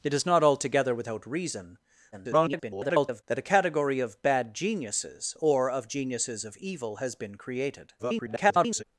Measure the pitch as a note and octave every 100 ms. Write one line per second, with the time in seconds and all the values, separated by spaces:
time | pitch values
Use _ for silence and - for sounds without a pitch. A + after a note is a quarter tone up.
0 | D3 C#3+ F3+ F3 D3+ C#3 C3+ C#3 C3 A#2
1 | A#2 G#2+ A2 D#3 E3+ G#2+ F2 F2+ _ _
2 | _ G2+ G2 D3+ E3 E3 A2+ G2 F#3 E3
3 | C3+ A#2 _ A#2+ - G3 F3+ D3+ C#3+ C3
4 | A#2+ G2 C#3 C3+ A2+ G#2 F#3+ G#3+ A2 -
5 | C#2+ - - - D#3 C3+ B2+ C3 A#2 C#3+
6 | C3 A#2+ - A2 G#2+ - F#3+ F3 A#2 G#2
7 | C3 - G#2+ G#2 - B2 C#3 - D#3+ _
8 | G#3 A3+ A3+ - G3+ F3+ G3+ G#3 -